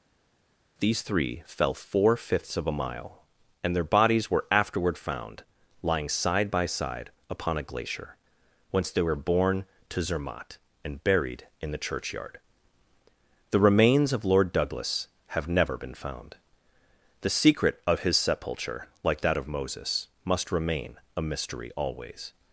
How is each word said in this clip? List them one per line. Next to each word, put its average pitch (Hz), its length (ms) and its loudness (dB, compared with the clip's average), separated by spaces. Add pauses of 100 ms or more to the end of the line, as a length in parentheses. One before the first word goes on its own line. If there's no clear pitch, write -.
(800)
These 110 220 2
three 71 460 -2
fell - 260 0
four 104 440 2
fifths - 380 -4
of 78 120 -2
a 76 100 -2
mile, 62 460 -8 (400)
and 87 120 0
their 87 80 2
bodies 110 460 4
were - 220 2
afterward 92 460 2
found, 57 460 -8 (380)
lying 80 260 0
side 95 440 0
by 90 160 0
side, 62 420 -6 (200)
upon - 280 -2
a 73 60 -4
glacier, - 540 -10 (520)
whence 95 220 0
they - 100 0
were 82 140 2
borne 92 500 0 (240)
to - 140 -4
Zermatt 71 560 -6 (260)
and 71 200 -8
buried 73 420 0 (160)
in 76 100 -6
the 73 60 -6
churchyard. - 600 -8 (1120)
The 107 80 4
remains 117 520 6
of 110 140 -4
Lord 95 260 4
Douglas 71 560 -4 (200)
have 76 200 -4
never 82 300 2
been 64 180 -10
found. - 420 -12 (840)
The 98 80 -2
secret - 560 4
of 85 140 4
his 85 180 2
sepulture, - 720 -4 (160)
like 80 160 0
that 80 180 2
of 65 100 -6
Moses, - 600 -6 (160)
must - 280 0
remain 80 460 -2 (180)
a 82 60 -2
mystery 64 540 -6
always. 62 580 -8 (200)